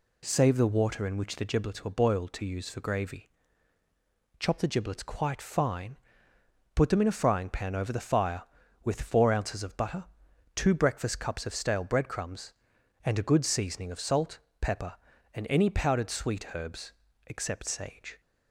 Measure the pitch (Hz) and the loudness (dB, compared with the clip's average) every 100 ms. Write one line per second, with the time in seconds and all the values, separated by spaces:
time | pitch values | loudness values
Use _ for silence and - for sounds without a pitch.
0 | _ _ - - 131 127 117 107 110 - | _ _ -4 4 6 6 4 4 2 0
1 | 98 98 101 - 101 113 104 - 104 98 | -4 -2 -4 -6 -2 -2 -2 -8 -6 2
2 | 117 101 87 - 98 90 - - 104 98 | 4 4 -2 -8 -6 -6 -8 -8 -4 -2
3 | 98 95 _ _ _ _ _ _ _ _ | -4 -8 _ _ _ _ _ _ _ _
4 | _ _ _ _ - - 156 120 107 95 | _ _ _ _ -2 0 0 0 -4 -8
5 | - - 147 135 - - 139 87 101 143 | -10 -4 -4 -4 -4 -2 -2 -4 -10 -14
6 | _ _ _ _ _ _ _ - 151 190 | _ _ _ _ _ _ _ 4 4 6
7 | 214 - 131 95 95 - 95 95 98 117 | 4 4 2 2 -2 -4 -4 -2 -2 -4
8 | - 120 92 87 - _ _ _ 120 101 | 2 2 2 -2 -10 _ _ _ -4 -4
9 | - 117 117 107 101 98 101 - 107 185 | 2 4 6 4 0 -8 -10 -4 -4 -4
10 | - _ - _ _ - 190 175 143 - | -10 _ -20 _ _ 0 2 4 2 2
11 | 120 - - - 117 - - 101 92 127 | -6 -4 -6 -6 -8 -4 -2 -2 0 0
12 | 135 - 87 92 - _ _ _ _ _ | 0 -6 -8 -10 -14 _ _ _ _ _
13 | - 107 101 156 135 - 95 - 90 87 | -2 0 4 4 4 -2 -2 -6 -8 -8
14 | - 139 160 - _ _ - 104 90 - | 0 0 0 -10 _ _ -2 -2 -6 -10
15 | _ _ _ - 107 143 202 - 156 123 | _ _ _ -8 0 2 4 2 2 2
16 | 113 - 127 104 - 87 82 82 - _ | 0 -2 -2 -2 -4 -8 -8 -10 -16 _
17 | _ _ - 123 - 101 - - 92 - | _ _ -16 -8 -6 -6 -6 -8 -10 -12
18 | - - _ _ _ | -18 -18 _ _ _